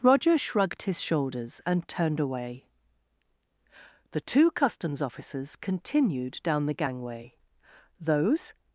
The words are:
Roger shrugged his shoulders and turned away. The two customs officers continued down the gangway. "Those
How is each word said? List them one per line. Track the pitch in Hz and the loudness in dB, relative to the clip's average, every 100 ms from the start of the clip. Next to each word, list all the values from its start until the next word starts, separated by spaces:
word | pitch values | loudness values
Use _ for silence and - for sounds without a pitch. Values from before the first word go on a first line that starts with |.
Roger | 247 262 330 | 6 6 4
shrugged | 330 - 220 190 - | 2 2 0 0 -2
his | - 170 | -4 -4
shoulders | - 156 135 120 117 - - | 0 0 0 -4 -8 -8 -2
and | 180 - | -2 -2
turned | - 160 151 | -2 0 0
away. | 139 127 123 123 _ _ _ _ _ _ _ _ _ _ _ - - _ _ | -2 -4 -8 -12 _ _ _ _ _ _ _ _ _ _ _ -20 -20 _ _
The | 156 | -8
two | - 262 330 | 0 4 4
customs | - 262 - 160 143 | 4 0 0 -6 -4
officers | 139 - - 135 139 - | -4 -6 -10 -8 -8 -8
continued | - 185 - 294 247 131 127 - | -4 -4 0 2 2 0 -4 -4
down | 175 151 147 | -2 0 0
the | 147 | -2
gangway. | 143 127 123 117 120 _ _ _ _ - _ _ | -4 -4 -8 -10 -14 _ _ _ _ -20 _ _
"Those | 156 151 175 311 - - _ | 0 2 4 2 -2 -16 _